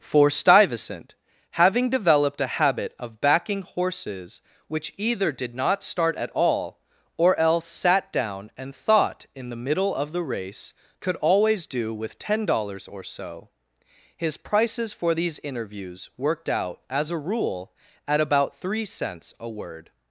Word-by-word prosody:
For 145 -1 +5
Stuyvesant, 180 - +5 0.4
having 215 +9 +4
developed 145 - +3
a 130 - -2
habit - - +1
of 115 -3 -11
backing 175 +8 +2
horses 180 - -4 0.3
which 155 0 -4
either 205 -4 0
did 125 -3 -7
not 160 +11 0
start 165 -1 +2
at - - -5
all - - 0 0.4
or 180 +3 +4
else 160 +1 +3
sat 180 +3 +2
down 100 -3 -4
and 135 +1 -10
thought 215 -1 +2
in 130 -2 -10
the 120 -1 -8
middle 185 +10 0
of 145 +2 -4
the 175 +1 -3
race, 95 - -6 0.3
could 185 -1 -2
always 205 -1 +3
do 115 -4 -3
with 110 0 -8
ten 215 0 -2
dollars 100 -2 -2
or 95 -2 -12
so. - - -8 0.7
His 160 -3 -1
prices 225 +1 +1
for 170 -4 0
these 165 -2 -1
interviews 105 -9 -8
worked 155 +5 -2
out, 90 -1 -3
as 145 +5 -1
a 170 - -2
rule, 155 - -4 0.4
at 150 +1 +2
about 145 -2 +1
three 215 +4 -4
cents 90 - -2
a 115 - -8
word. 85 -7 -11
150 Hz, 155 wpm, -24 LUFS, 120-185 Hz, 0.7 s, For